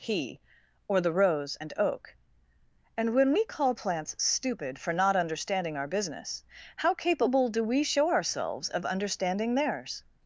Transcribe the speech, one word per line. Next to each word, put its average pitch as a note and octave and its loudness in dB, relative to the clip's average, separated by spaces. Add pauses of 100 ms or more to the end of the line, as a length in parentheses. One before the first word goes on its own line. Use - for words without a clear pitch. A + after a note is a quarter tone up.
He, E3 -4 (480)
or F#3+ 4
the F3 2
rose D#3+ 2
and D#3 -10
oak? - -2 (840)
"And A3+ 0
when C4+ 6
we G#4+ 4
call B3+ 0
plants E3 -4
stupid D3 -2
for E3+ -2
not F#3+ 4
understanding E3+ 0
our C#3+ -4
business, E3 -4 (320)
how F4 2
capable C4 2
do A3 0
we B3+ 2
show D4 2
ourselves C3+ -2
of F3 -2
understanding G3 -2
theirs? G#3+ -2 (220)